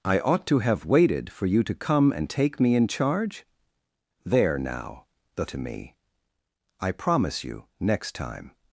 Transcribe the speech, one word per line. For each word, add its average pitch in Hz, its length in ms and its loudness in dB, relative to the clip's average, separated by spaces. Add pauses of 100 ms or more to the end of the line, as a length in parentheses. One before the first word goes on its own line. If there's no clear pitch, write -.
I 95 160 2
ought 160 280 0
to 139 120 4
have 104 260 0
waited 98 460 2
for - 140 -6
you 101 180 2
to 104 100 -4
come 143 380 2
and 78 180 -4
take 143 300 -2
me 120 160 4
in 117 120 4
charge?... 175 580 -4 (800)
There 90 320 2
now, 62 480 -8 (300)
the 87 140 -2
to 67 100 -8
me! 57 360 -10 (880)
I 95 100 -2
promise 107 540 -2
you, 57 200 -12 (140)
next - 360 -2
time...." 55 400 -10 (180)